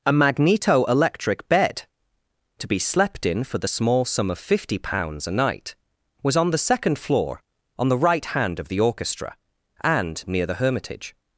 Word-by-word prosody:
A 140 - +3
magneto 145 - +4
electric 140 +7 0
bed, - - +2 0.7
to - - -8
be 100 - -1
slept 195 - +1
in 115 - 0
for 135 - -5
the - - -4
small 120 +2 +1
sum 105 -5 -1
of 90 - -5
fifty 195 - -1
pounds 80 -8 -5
a - - -5
night, - - -2 0.5
was 140 +3 +2
on 170 +2 +3
the 160 -2 +1
second 245 - +1
floor, - - -2 0.4
on 125 +2 +1
the 125 - +3
right 170 +1 +2
hand 90 -11 -2
of - - -13
the 95 - -4
orchestra, 115 0 -1 0.5
and 80 -3 0
near 90 -1 -2
the 90 +5 -5
hermitage. 130 -2 -3
125 Hz, 175 wpm, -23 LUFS, 95-150 Hz, 0.7 s, magneto